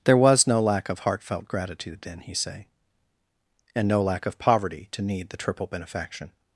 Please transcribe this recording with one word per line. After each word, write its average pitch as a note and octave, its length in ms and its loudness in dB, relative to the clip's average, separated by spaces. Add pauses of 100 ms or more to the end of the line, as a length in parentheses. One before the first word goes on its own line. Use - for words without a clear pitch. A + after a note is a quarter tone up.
"There C3 140 6
was C3+ 300 6
no A2+ 140 4
lack G#2 280 0
of F#2 100 -4
heartfelt G2 460 -4
gratitude F2+ 560 -8
then," E2+ 200 -14
he - 120 -14
say, E2 340 -8 (1080)
"and G#2+ 120 2
no G#2 140 4
lack F#2+ 240 -2
of G#2 140 -6
poverty G2 520 0
to - 100 -8
need F#2+ 280 -4
the - 80 -14
triple - 300 -4
benefaction." E2+ 640 -10 (240)